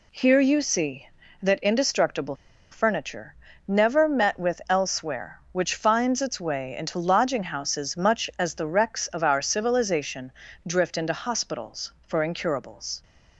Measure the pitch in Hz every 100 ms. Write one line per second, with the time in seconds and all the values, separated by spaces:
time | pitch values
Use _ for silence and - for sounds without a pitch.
0 | _ - 254 269 269 294 277 196 151 135
1 | - - - - 190 196 202 226 277 -
2 | 160 - 143 139 - _ _ - 226 180
3 | - 104 110 - - - - 196 220 285
4 | 311 269 202 - 175 165 - 190 190 -
5 | 160 127 95 - - 180 175 - 220 226
6 | 254 254 269 - 170 139 131 123 156 180
7 | 175 190 254 254 180 147 143 147 143 -
8 | 190 226 - - 175 - 156 180 220 -
9 | - 170 156 139 - 214 226 247 208 165
10 | 139 135 127 - - - 170 180 165 -
11 | 160 160 247 220 - 135 110 - - _
12 | _ 170 156 165 175 135 117 98 - -
13 | _ _ _